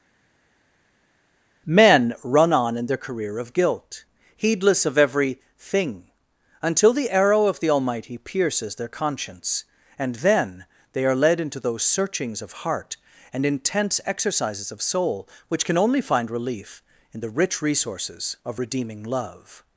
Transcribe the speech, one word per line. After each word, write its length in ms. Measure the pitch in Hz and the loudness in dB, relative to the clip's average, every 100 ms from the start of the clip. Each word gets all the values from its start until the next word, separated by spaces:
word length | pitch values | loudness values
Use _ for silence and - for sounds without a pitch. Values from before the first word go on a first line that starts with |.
| _ _ _ _ _ _ _ _ _ _ _ _ _ _ _ _ - | _ _ _ _ _ _ _ _ _ _ _ _ _ _ _ _ 2
Men 460 | 170 220 147 117 - | 6 8 8 4 -2
run 300 | 120 143 165 | 2 4 6
on 240 | 151 117 117 | 4 2 -2
in 80 | |
their 120 | 120 131 | -2 -4
career 420 | - 117 104 107 | -4 -6 -6 -6
of 160 | 120 | -4
guilt, 500 | 175 175 110 _ - _ _ _ _ | 0 0 0 _ -20 _ _ _ _
heedless 480 | 214 214 196 180 | 0 4 4 4
of 140 | 156 135 | 2 4
every 400 | 143 143 139 123 _ _ | 4 4 0 -4 _ _
thing, 440 | - 196 170 95 - _ _ _ _ _ | -4 -2 -2 -8 -16 _ _ _ _ _
until 320 | 160 160 214 | -2 4 4
the 160 | 247 262 | 4 0
arrow 380 | 190 202 214 208 | 2 4 4 2
of 120 | - | 2
the 120 | 160 | 0
Almighty 480 | 143 127 117 - 120 | 2 0 -4 -8 -14
pierces 560 | - 190 170 - 107 | -6 -2 0 -2 -6
their 140 | - 117 | -8 -10
conscience, 760 | - 151 135 - 90 - - - _ _ - | -4 -4 -4 -10 -8 -4 -4 -6 _ _ -6
and 200 | 131 113 | -6 0
then 480 | 170 208 110 90 - _ _ | 2 2 0 -8 -20 _ _
they 140 | 131 131 | -2 0
are 80 | |
led 260 | 131 151 170 | 4 4 2
into 180 | 156 131 | -2 -4
those 240 | 127 113 | -4 -2
searchings 600 | - - 196 - 127 104 | 0 0 -2 -4 -6 -8
of 220 | 104 - | -12 -8
heart, 320 | 165 127 - - _ - - | -4 -4 -6 -18 _ -20 -10
and 140 | 131 143 | -2 0
intense 520 | 143 - 202 208 - | 0 -2 -2 0 -2
exercises 680 | - - 214 - 117 101 98 | -4 -4 -2 -2 -2 -4 -10
of 120 | 104 | -6
soul, 440 | - 185 175 101 - - _ | -2 0 -2 -4 -8 -20 _
which 160 | 160 | -4
can 120 | - 170 | 0 2
only 260 | 214 269 | 2 2
find 260 | - 131 113 | 2 0 0
relief 540 | 120 120 110 95 - _ _ _ | -4 -4 -8 -12 -20 _ _ _
in 60 | 113 | -10
the 100 | 110 | -6
rich 320 | 113 180 - | -2 -2 0
resources 720 | 151 143 120 95 - 90 - - | -2 -2 -2 -6 -10 -6 -8 -8
of 160 | 123 117 | -10 -6
redeeming 460 | 120 131 113 107 | -4 -4 -6 -8
love. 580 | 110 131 98 87 - - _ | -6 -6 -6 -14 -20 -20 _